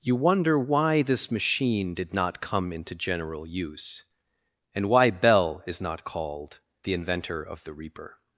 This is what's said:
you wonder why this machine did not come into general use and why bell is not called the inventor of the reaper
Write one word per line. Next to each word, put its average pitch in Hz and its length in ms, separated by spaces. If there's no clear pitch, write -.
you 123 120
wonder 160 420
why 147 460
this 131 260
machine 104 640
did 87 180
not 90 300
come 92 320
into 82 220
general 80 500
use 82 580
and 101 160
why 123 220
bell 92 560
is 87 120
not 82 240
called 76 560
the 95 100
inventor 87 480
of - 220
the 78 80
reaper 80 460